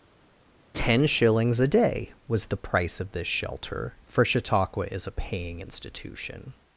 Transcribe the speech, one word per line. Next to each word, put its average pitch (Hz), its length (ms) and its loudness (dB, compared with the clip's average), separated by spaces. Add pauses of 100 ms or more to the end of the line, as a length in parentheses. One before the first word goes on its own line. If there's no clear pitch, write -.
(760)
Ten 120 300 4
shillings 117 520 4
a 127 80 4
day 151 460 2 (160)
was - 200 0
the 104 100 -2
price - 420 -2
of 98 120 -8
this 87 140 -6
shelter, - 760 -6
for - 220 2
Chautauqua 98 640 0
is 98 200 -4
a - 40 -10
paying 87 500 -6
institution. - 960 -10 (220)